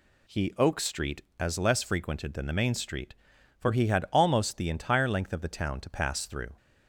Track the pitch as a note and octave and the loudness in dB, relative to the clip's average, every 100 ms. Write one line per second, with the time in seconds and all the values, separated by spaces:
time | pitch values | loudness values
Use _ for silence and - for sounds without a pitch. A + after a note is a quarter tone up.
0 | _ _ _ G#2 F#2+ - C3+ - - - | _ _ _ -2 -2 4 2 4 -6 -4
1 | C#2+ C#2+ _ - E2+ E2 G2 B2 - F#2 | -4 -4 _ -4 -2 2 2 2 0 -2
2 | E2+ D2 D2+ D2+ C#2 E2+ A#2+ A#2+ - D2 | 0 -4 -4 -4 -2 0 0 -2 -4 -8
3 | - - _ _ _ _ B2 A#2 A2 G2+ | -8 -16 _ _ _ _ 0 2 4 2
4 | - C#3+ F3 B2 G#2 - F2 D#2+ - B2 | 4 4 6 4 0 -4 -2 -2 0 2
5 | C3 G2 F#2 E2+ E2 - D#2 C2+ - - | 2 0 -2 -4 -6 -4 -6 -4 -8 -4
6 | D2 C2+ - C#2+ A#1 - _ _ | -4 -4 -6 -8 -8 -14 _ _